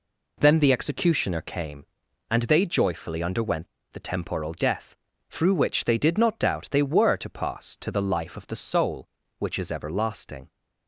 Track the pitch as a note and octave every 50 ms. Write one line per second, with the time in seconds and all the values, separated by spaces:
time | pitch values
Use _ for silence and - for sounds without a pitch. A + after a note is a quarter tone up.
0 | _ _ _ _ _ _ _ _ D3 D3 D#3 D#3+ D3 C3+ B2+ - - - C#3+ -
1 | - F3 D#3+ - - G2+ F2 E2 - - - F#2 E2 D2+ D2 C#2+ C#2+ _ _ _
2 | _ _ _ _ _ _ A2+ A#2 A#2 A2+ D3+ E3 G3 E3+ - C3+ G#2+ F#2 E2+ -
3 | - F2 E2 E2 E2 F2+ F#2 A#2 A2+ G#2+ F2 D#2+ E2+ _ _ _ _ _ _ -
4 | - - - F#2 E2+ - F#2 D#2+ D2+ D#2 E2 - - B2+ - - - - - _
5 | _ _ _ _ _ _ - - D#3+ F#3 G3 E3 B2+ - - - - - A#2 A2+
6 | - D#3+ E3+ G#3 A#3 A3+ - _ - F#2+ D#2+ D#2 - - - C#3+ D3 C3+ D3 F#3+
7 | A3+ F#3 G#2 F2+ - - _ - E2+ C#2+ A#1 - - - - _ - G#2+ F#2 G2+
8 | G2+ G2 F#2 E2+ E2+ - - G#2 - - A2 - - - - F3 D3+ F#2+ D#2 C2+
9 | C2 _ _ _ _ _ _ _ - F#2 - G2 F2+ - E2 D2+ - D#2 E2 G2
10 | A2 A2+ G#2 - - - - C2+ C2 - _ _ _ _ _ _ _